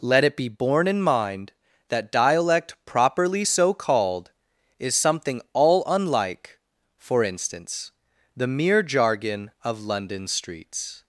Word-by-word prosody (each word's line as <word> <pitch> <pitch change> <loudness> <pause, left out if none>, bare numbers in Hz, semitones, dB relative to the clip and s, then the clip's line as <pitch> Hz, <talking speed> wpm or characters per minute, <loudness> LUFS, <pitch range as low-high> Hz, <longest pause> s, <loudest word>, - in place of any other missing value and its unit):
Let 130 +2 +5
it 145 - +3
be 130 -3 -5
borne 135 - +1
in 195 0 0
mind 100 - 0 0.4
that - - -3
dialect 170 0 +3
properly 180 +11 +1
so 185 -1 +4
called 90 - -1 0.5
is 130 -1 -1
something 155 -6 +1
all 165 +6 +5
unlike, 160 - -2 0.4
for 125 -2 0
instance, 90 -4 -5 0.4
the 125 0 -3
mere 175 +11 +3
jargon 110 - -1
of 115 -2 -5
London 100 -2 -6
streets. 85 -3 -5
125 Hz, 125 wpm, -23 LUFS, 100-165 Hz, 0.5 s, Let